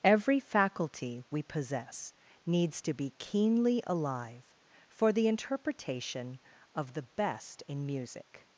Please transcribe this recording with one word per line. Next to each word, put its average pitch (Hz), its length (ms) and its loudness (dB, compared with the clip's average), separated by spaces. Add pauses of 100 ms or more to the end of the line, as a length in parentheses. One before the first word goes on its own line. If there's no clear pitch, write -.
Every 214 360 6
faculty 156 880 0
we 151 140 -2
possess - 720 -6 (280)
needs 170 380 0
to 160 120 -2
be 135 260 -4
keenly 233 680 2
alive 131 680 -4 (340)
for 220 220 2
the 220 160 4
interpretation 131 1120 -4 (340)
of 135 200 -6
the 147 100 -6
best 143 640 -6
in 143 180 -4
music. - 640 -8 (100)